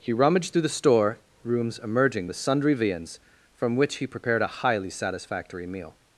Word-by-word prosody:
He 120 - -2
rummaged 165 +9 +4
through 170 -2 +2
the 155 - +1
store 115 -6 +4 0.2
rooms, 120 -1 -2
emerging 120 -5 +1
with - - -8
sundry 145 +2 +2
viands 95 - -3 0.4
from 120 -1 -1
which 145 +2 +2
he 135 - -4
prepared 115 -2 -1
a - - +3
highly 95 -4 -1
satisfactory 90 +2 -7
meal. 90 -4 -11
120 Hz, 175 wpm, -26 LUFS, 105-140 Hz, 0.4 s, rummaged